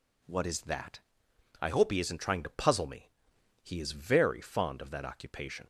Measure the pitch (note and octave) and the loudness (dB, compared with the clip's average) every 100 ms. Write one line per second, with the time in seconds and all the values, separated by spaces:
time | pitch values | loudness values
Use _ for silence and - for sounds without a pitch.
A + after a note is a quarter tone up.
0 | _ _ - F2+ F2 D#2+ - C#2+ - - | _ _ -4 -2 0 -4 -4 -6 -6 -16
1 | _ _ _ _ _ - D#2+ E2 G#3 F#2+ | _ _ _ _ _ -6 -2 4 4 4
2 | F2 E2 - F#2 D#2 - D3+ A#2+ D2 - | -2 -4 0 -2 -2 4 4 4 0 -8
3 | - _ _ _ _ _ - F2 D2+ D2+ | -16 _ _ _ _ _ -8 -6 -6 -8
4 | D#2+ C#3+ A#2+ A#1 - A#2 E2 C2 C#2 C#2+ | 4 6 6 2 -4 0 0 -2 -8 -8
5 | C#2 - - - C#2 - | -8 -10 -14 -10 -8 -8